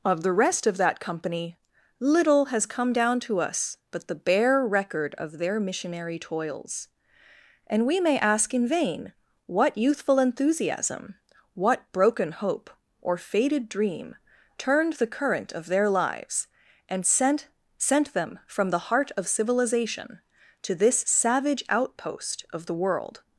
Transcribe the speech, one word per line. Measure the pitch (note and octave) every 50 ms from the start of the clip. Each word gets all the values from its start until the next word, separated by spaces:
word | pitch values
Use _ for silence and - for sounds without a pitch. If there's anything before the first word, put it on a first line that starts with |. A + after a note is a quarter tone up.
| _
Of | G3 F#3 E3 E3
the | F#3+ F3
rest | F#3+ B3 E4+ F4+ - -
of | A3 F#3
that | F#3+ F#3 E3 - -
company | - G3 E3 E3 - F3+ E3+ E3+ E3+ E3+ - _ _ _ _ _ _ _ _ _
little | A#3+ C#4 D4+ F4 E4 D#4 D4 C#4+ C#4
has | C4+ B3+ A3 -
come | - - - B3 B3
down | A#3+ A#3+ A#3 A#3 B3 B3
to | - - A3 F3
us | D#3 - - - - - - _ _ _
but | - E3+ -
the | - E3
bare | D#3 _ F3 F3+ G3+ A3+ B3+ C4+ C4+ C4
record | G#3+ G3+ G3 G3 - - D#3 D3+ C#3+ - -
of | D#3 D#3 D#3
their | D#3 E3+ F3+ G#3 A3+
missionary | G3+ F#3 F3+ - - F3+ E3+ E3+ E3+ E3+ E3+
toils; | E3 - - E3 D#3+ D#3 D#3 C#3 - - - - - - _ _ _ _ _ _ _ - - - - _ _ _ _ _
and | - G#3+ G#3+ A#3
we | B3+ E4 G4
may | F4+ D#4+ C#4
ask | - - G#3 G#3+ G#3+ - -
in | - B3 A#3+
vain | A#3+ D#4 F4 D#4 F#3 D#3 - - F3+ _ _ _ _ _ _ _
what | - F3 F#3+ C4 D4+ -
youthful | G#3 A3+ C#4 D4 - - - C4+ C4
enthusiasm, | C4 B3+ A#3+ - C#4 D4 D#4+ - A#3 D3+ - - - - - - - - G3 _ _ _ _ _ _ _ _
what | - F3+ A3 B3+ - _ _
broken | - F#3 F#3+ A3+ - - F#3+ D3+
hope | E3 - - F#3+ E3 - _ - - _ _ _ _ _
or | _ F3+ F3 F3
faded | - - - G3+ B3 C#4+ D4+ C#4+ A#3 A3
dream, | - - G#3+ G3+ D#3+ D3+ - - - _ _ _ _ _ _ _ _
turned | - - C4 C#4 D4+ D#4+ E4 D4+
the | - A#3+
current | A3+ - - C#4+ B3+ F#3+ C3+ G2 -
of | - E3+ D#3+
their | E3 F3+ G3 G#3 G#3
lives, | G3 F#3 E3 - - - - _ - - - _ _ _ _ _ _ _ _ _
and | F#3+ F#3+ F3+
sent | - - - C4 C4+ D4 C#4+ - _ _ _ _ _ _
sent | _ - - C4+ D4 D4 - -
them | F#3 E3 D#3 - - _
from | _ - - G3 F#3
the | F3 F3 - -
heart | A3+ C4 C#4 - - -
of | F3+ -
civilization | - - G#3+ A3+ B3 B3 B3 A3+ A#3+ A#3 A#3 A3 - - - - - - _ _ _ _ _ _ _ _
to | - - F#3
this | D#3+ G3+ A3+ - -
savage | - - - - - A#3 A#3+ C#4 C4+ D4 C#4+ B3 - -
outpost | G3+ A3+ C4 - _ - - D#3+ - - - - - - - _ -
of | D#3+ E3
the | - E3+
world. | E3 F#3 G3 F3 D3 A1 - - - _ _ _